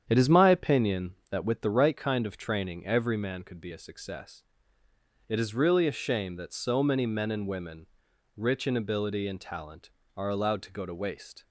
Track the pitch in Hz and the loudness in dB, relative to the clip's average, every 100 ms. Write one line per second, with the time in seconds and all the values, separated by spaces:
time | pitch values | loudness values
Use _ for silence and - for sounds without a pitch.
0 | - 123 131 170 190 185 - 139 107 92 | 4 4 6 8 8 6 4 4 4 0
1 | 90 - _ 95 92 113 107 110 151 - | -4 -10 _ -4 -2 -2 2 4 2 2
2 | 143 127 107 - - 104 92 87 95 117 | -2 -2 -2 -6 -4 -2 -2 -8 -2 0
3 | 117 110 101 92 90 87 87 85 - - | 0 -2 -4 -8 -12 -14 -14 -14 -16 -16
4 | - 78 - - _ _ _ _ _ _ | -12 -12 -14 -20 _ _ _ _ _ _
5 | _ _ _ 110 110 110 160 180 160 123 | _ _ _ -2 -2 2 4 4 2 -2
6 | - 117 95 87 87 - - 123 143 135 | -2 -2 -2 -8 -12 -6 0 2 2 2
7 | 120 107 107 107 98 95 85 80 80 _ | 0 -2 -2 -2 -2 -4 -6 -12 -20 _
8 | _ _ _ - 117 131 139 123 104 107 | _ _ _ -4 -2 0 0 -2 0 -2
9 | 104 104 101 95 - 85 76 80 - _ | 0 -2 -4 -6 -10 -10 -10 -16 -20 _
10 | _ - 101 101 104 104 - - 90 87 | _ -6 -4 0 0 -2 -6 -10 -8 -6
11 | 101 - - - _ | -6 -8 -16 -20 _